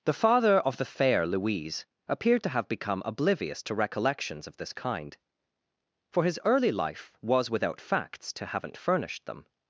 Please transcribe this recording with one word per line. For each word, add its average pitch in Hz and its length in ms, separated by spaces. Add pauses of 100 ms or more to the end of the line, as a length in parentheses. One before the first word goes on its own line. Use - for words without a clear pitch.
The 156 80
father 220 460
of 131 180
the 131 80
fair 113 420
Louise 92 580 (220)
appeared 233 360
to 190 60
have 127 200
become 101 360
oblivious 113 580
to 110 120
recollections 107 720
of 82 100
this - 160
kind: 80 440 (920)
for 175 140
his 170 220
early 240 260
life 80 500
was 117 300
without 98 300
facts - 560
to - 120
haven't - 300
furnished - 500
them. - 200 (240)